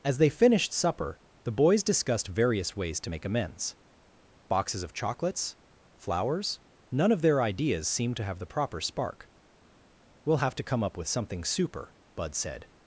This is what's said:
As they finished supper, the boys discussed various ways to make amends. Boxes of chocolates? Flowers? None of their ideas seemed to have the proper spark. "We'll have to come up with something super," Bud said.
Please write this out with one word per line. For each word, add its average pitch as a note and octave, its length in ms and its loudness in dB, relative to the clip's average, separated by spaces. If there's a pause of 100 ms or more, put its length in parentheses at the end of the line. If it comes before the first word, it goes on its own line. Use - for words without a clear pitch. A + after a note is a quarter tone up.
As C#3 140 0
they D3+ 120 6
finished A#3 440 4
supper, - 460 -2 (240)
the A#2+ 80 -2
boys E3 320 4
discussed - 440 0
various G#2+ 480 0
ways E2+ 260 -4
to - 100 -8
make E2 160 -8
amends. G2+ 500 -4 (720)
Boxes F#2+ 360 0
of E2+ 100 -10
chocolates? - 640 -4 (380)
Flowers? A#2 680 -4 (280)
None D#3 220 2
of F#3 100 2
their D3 200 4
ideas G#2 480 0
seemed A#2+ 280 -2
to G#2+ 80 -4
have F#2 140 -6
the F2+ 80 -10
proper C#3 320 -4
spark. - 500 -6 (960)
"We'll D3+ 120 4
have C3+ 200 0
to - 80 -6
come A#2+ 200 0
up F#2+ 140 -2
with E2+ 100 -6
something G2+ 360 -4
super," - 520 -4 (180)
Bud D#2+ 220 -6
said. - 320 -8 (180)